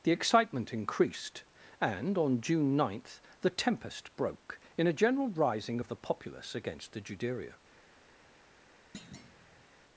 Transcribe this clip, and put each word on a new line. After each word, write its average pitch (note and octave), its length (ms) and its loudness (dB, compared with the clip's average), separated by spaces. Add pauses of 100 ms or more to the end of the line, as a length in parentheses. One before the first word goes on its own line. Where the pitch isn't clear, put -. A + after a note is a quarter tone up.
The D#3+ 80 4
excitement E3+ 600 4
increased - 680 -2 (360)
and, C3+ 380 0
on C3+ 240 2
June C#3+ 340 2
ninth B2+ 460 -2 (200)
the F#3 100 4
tempest - 640 -4
broke - 440 -4 (160)
in E3 120 4
a E3+ 60 4
general B3+ 360 2
rising B2 500 0
of A#2+ 120 -4
the A2 80 -6
populace - 580 -8
against G2 380 -8
the A2 80 -8
Juderia. G2+ 580 -6 (2250)